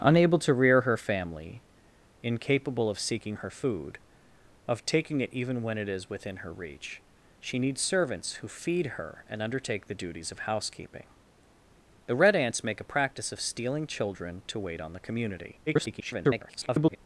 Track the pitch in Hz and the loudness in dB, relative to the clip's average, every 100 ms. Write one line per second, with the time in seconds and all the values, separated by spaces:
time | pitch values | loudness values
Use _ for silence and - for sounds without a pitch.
0 | 135 165 175 160 - 127 131 131 120 113 | 8 8 8 6 4 6 8 8 6 0
1 | - 98 85 80 80 120 - - - _ | 0 -2 -2 -8 -12 -14 -18 -20 -20 _
2 | _ _ 120 117 - 139 139 120 110 98 | _ _ -4 -2 2 0 0 0 0 0
3 | - 117 107 104 95 - 139 95 69 - | -2 -4 -4 -6 -8 -2 -2 -2 -6 -12
4 | - - - - - - - - - 160 | -20 -20 -20 -20 -20 -12 -4 -2 2 0
5 | 160 147 120 127 123 123 113 110 101 95 | 0 -2 -2 -4 -4 -2 -2 -4 -2 -4
6 | 95 101 101 92 90 95 82 69 - - | -6 -8 -8 -10 -10 -10 -10 -10 -12 -14
7 | - - - - - 127 131 131 - 190 | -18 -20 -20 -14 -6 0 0 0 2 2
8 | 151 90 - - 107 - - 175 143 - | 2 -2 -6 -8 -12 -6 -2 0 0 -4
9 | 80 - - 110 110 131 - 104 - 101 | -10 -12 -12 -6 -4 -4 -2 -4 -4 -8
10 | 90 82 80 - - 110 - - - - | -6 -8 -10 -8 -2 -2 -4 -10 -14 -16
11 | - - _ _ _ _ _ - _ - | -18 -20 _ _ _ _ _ -20 _ -16
12 | - 123 196 202 120 - 117 104 - 143 | -2 6 6 6 2 0 -4 -4 -2 0
13 | 135 - - - - - 120 147 151 - | 0 -2 -8 -6 -6 -4 -2 -2 -4 -2
14 | 104 92 87 90 - 113 95 82 80 87 | -2 -2 -8 -8 -8 -6 -4 -6 -8 -10
15 | - 117 113 90 90 - - 156 - - | -6 -4 -2 -4 -10 -6 0 2 0 -6
16 | - 110 - 120 - - - 123 160 - | -6 2 2 2 -2 -6 0 2 2 2